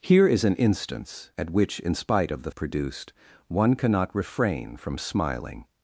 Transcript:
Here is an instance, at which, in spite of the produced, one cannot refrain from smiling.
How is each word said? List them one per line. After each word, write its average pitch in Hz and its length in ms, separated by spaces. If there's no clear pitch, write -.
Here 185 240
is 120 160
an 98 120
instance, - 800
at 82 140
which, 98 280
in 87 140
spite 90 400
of 73 120
the 80 120
produced, 71 580
one 107 260
cannot 104 400
refrain 80 640
from 71 200
smiling. 64 680